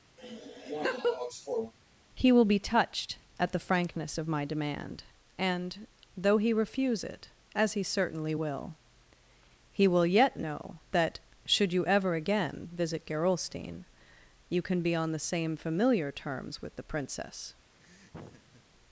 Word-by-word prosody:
He 255 - +6
will 240 -1 +9
be 205 -1 +4
touched 230 +3 0 0.2
at 180 +1 0
the 180 - 0
frankness 170 -4 -1
of 160 -1 -4
my 150 -3 -1
demand, 150 -1 -5 0.3
and, 180 +3 -2 0.3
though 200 +3 +5
he 225 +2 +3
refuse 225 0 0
it, - - -11 0.3
as 215 -1 +3
he 205 -2 -1
certainly 160 -5 -1
will, 155 0 -4 1.0
he 195 -1 +5
will 175 -2 +5
yet 225 +10 +5
know 155 +1 -8
that, 170 -3 +2 0.3
should 200 -4 +4
you 180 -2 +1
ever 190 -1 +3
again 180 +3 -1
visit 165 -2 -3
Gerolstein, 165 +3 -2 0.6
you 175 +1 0
can 180 0 -1
be 170 0 +1
on 160 -1 -1
the 155 - -3
same 160 0 -1
familiar 165 - +1
terms - - -8
with - - -12
the - - -9
princess." - - -6
180 Hz, 130 wpm, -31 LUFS, 160-200 Hz, 1.0 s, will